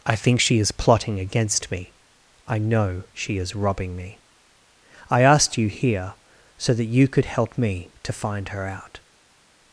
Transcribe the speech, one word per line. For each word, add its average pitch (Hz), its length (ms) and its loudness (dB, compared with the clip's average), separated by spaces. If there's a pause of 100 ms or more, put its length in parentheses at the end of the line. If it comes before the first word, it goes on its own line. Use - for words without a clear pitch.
I 113 100 2
think 123 240 2
she - 180 2
is 104 140 0
plotting 110 480 2
against 104 500 -2
me; 90 240 -8 (540)
I 120 100 -2
know 107 460 0 (100)
she - 240 -6
is 90 160 -6
robbing 98 420 -2
me. 90 240 -14 (920)
I 123 100 4
asked 143 380 6
you 110 80 2
here 98 480 -2 (420)
so - 160 0
that 117 120 0
you 123 220 4
could 131 180 2
help - 300 -2
me 95 360 -4 (100)
to - 100 -8
find 101 380 -6
her 98 160 -6
out." 95 360 -12 (720)